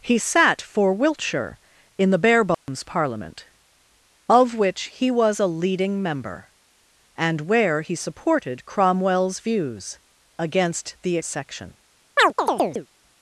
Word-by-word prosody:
He 240 - +2
sat 330 - +4
for 195 -3 +1
Wiltshire 295 +9 -2 0.4
in 190 0 +2
the 190 - +4
Barebones 185 -10 +2
parliament, 135 - -5 0.8
of 240 0 +6
which 195 -4 -2
he 255 -1 -1
was 220 -4 +2
a 205 - +3
leading 190 +3 -2
member, 145 - -7 0.7
and 165 -1 -1
where 190 -3 +2
he 160 +3 -7
supported 175 - -3
Cromwell's 185 -1 +1
views 155 - -5 0.4
against 170 0 -2
the 175 -2 -1
section. 150 -3 -9
185 Hz, 110 wpm, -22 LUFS, 165-225 Hz, 0.8 s, of